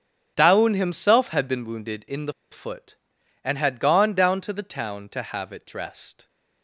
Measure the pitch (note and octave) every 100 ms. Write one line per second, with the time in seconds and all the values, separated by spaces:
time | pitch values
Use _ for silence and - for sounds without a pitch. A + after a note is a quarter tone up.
0 | _ _ _ - D#3+ G3+ A3+ G3 F3+ E3+
1 | - A#3 B3 D#3+ C3 B2+ A2+ A2+ A2 G#2+
2 | - C#3 D3 - _ - A#2 F#2 - -
3 | _ _ _ _ B2+ C#3 D3 B2 C#3 F3
4 | G#3+ F#3 F#3 F#3+ G3 F#3 - C#3+ A2+ G2+
5 | G2+ C3 A#2 G#2 F#2+ G2 - G2+ E2 -
6 | - - _ _ _ _